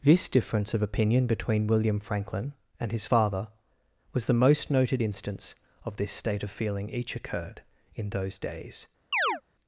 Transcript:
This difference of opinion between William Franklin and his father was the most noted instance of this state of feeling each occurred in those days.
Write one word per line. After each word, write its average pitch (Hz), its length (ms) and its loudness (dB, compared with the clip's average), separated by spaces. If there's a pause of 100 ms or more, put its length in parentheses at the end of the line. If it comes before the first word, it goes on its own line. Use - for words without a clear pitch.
This 156 260 6
difference 107 440 0
of 104 80 0
opinion 113 460 2
between 110 400 0
William 110 320 2
Franklin 104 540 -4 (260)
and 113 120 -2
his 110 140 -2
father 104 460 2 (640)
was 127 140 0
the 120 120 4
most 139 320 4
noted 131 320 2
instance - 540 -4 (300)
of 104 100 -6
this 101 160 -2
state 104 320 -2
of 104 80 -6
feeling 101 400 -4
each 120 240 -6
occurred - 460 -8 (340)
in 104 140 -6
those 98 280 -4
days. - 500 -8 (800)